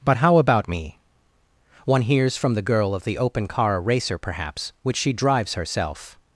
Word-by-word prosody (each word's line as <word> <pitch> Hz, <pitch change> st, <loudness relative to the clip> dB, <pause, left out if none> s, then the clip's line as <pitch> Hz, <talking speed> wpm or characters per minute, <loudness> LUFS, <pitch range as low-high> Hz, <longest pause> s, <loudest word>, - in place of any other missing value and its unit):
"But 135 Hz, -1 st, +4 dB
how 170 Hz, +5 st, +6 dB
about 115 Hz, -, +4 dB
me?" 85 Hz, -3 st, -8 dB, 0.9 s
one 135 Hz, 0 st, +3 dB
hears 130 Hz, 0 st, +2 dB
from 135 Hz, -5 st, 0 dB
the 105 Hz, -, -1 dB
girl 105 Hz, -1 st, +1 dB
of 95 Hz, -2 st, -6 dB
the 105 Hz, -, -3 dB
open 120 Hz, -4 st, -2 dB
car 100 Hz, -2 st, 0 dB
racer 120 Hz, -4 st, -1 dB
perhaps, -, -, -7 dB
which 130 Hz, -1 st, -2 dB
she 140 Hz, -, +1 dB
drives 130 Hz, -3 st, +1 dB
herself. -, -, -6 dB
120 Hz, 180 wpm, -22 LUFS, 100-135 Hz, 0.9 s, how